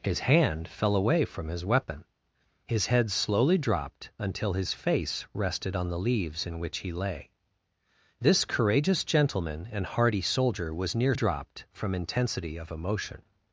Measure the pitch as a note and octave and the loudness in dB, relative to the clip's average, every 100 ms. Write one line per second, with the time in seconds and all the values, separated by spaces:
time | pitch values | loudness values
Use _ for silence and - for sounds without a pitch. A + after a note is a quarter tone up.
0 | G#2 F2 - D#3 B2 D#2+ G#2 - G#2 G2+ | 0 0 4 4 4 0 -6 -2 2 2
1 | G2+ E3 - - D#2+ E2+ F2+ B2 - D2+ | 2 2 0 -4 -4 -4 0 0 0 -12
2 | - _ _ _ _ _ - A2+ - B2 | -14 _ _ _ _ _ -4 -2 2 2
3 | A2 - - G2+ C3+ F#3 C3+ F2 C2+ _ | 2 -2 0 2 4 4 2 0 -2 _
4 | - - G2+ - G#2+ F#2 F#2 - - C#3+ | -20 -4 -4 -2 -2 0 -2 -2 0 0
5 | D2 - - A#2+ F#2+ - G2 F#2 F2+ F2 | -2 -6 -8 -2 -2 -2 -4 -2 -2 0
6 | G#2 A#2+ E2 D#2 F2 E2 E2 - F#2 E2+ | 0 0 -2 -4 -6 -4 -6 -6 -6 -2
7 | G2 D2+ - _ _ _ _ _ _ _ | -4 -4 -12 _ _ _ _ _ _ _
8 | _ _ D#3 F#3+ - - A2 A#2+ D3+ F#3+ | _ _ 4 4 0 2 4 4 2 0
9 | - D3+ C#3+ F#2+ E2 D#2 A2 G#2 F#2+ - | 2 2 2 0 -2 -4 -6 -4 -2 2
10 | A#2 G#2 - - B2+ G2 E2 D#2+ F#2 A2+ | 2 2 0 0 0 0 -4 -2 -2 0
11 | B2+ - G#2 D2 - - - - G2+ F#2 | 2 2 0 0 -8 -16 -20 -6 -2 -2
12 | F2 - B2 - E2+ D#2+ E2 D#2+ F2 G#2+ | -2 -2 -2 -2 -6 -8 -8 -6 -2 -4
13 | - - _ _ _ | -4 -12 _ _ _